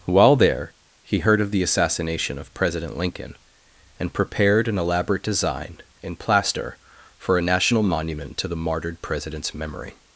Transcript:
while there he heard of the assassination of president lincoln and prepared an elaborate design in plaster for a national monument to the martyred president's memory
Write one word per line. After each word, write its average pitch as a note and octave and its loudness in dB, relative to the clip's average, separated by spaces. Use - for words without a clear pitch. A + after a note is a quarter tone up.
while G2+ 8
there D#2 2
he G2 -2
heard G#2+ 2
of G#2 -2
the G2 0
assassination E2 0
of - -14
president E2 -2
lincoln - -6
and F2+ -4
prepared G#2 2
an G#2 -2
elaborate F2 0
design D#2+ -4
in E2+ -8
plaster - 0
for F#2 2
a F2 2
national F2+ 2
monument D#2+ -2
to - -6
the E2+ -4
martyred E2 -4
president's D2+ -6
memory D2 -10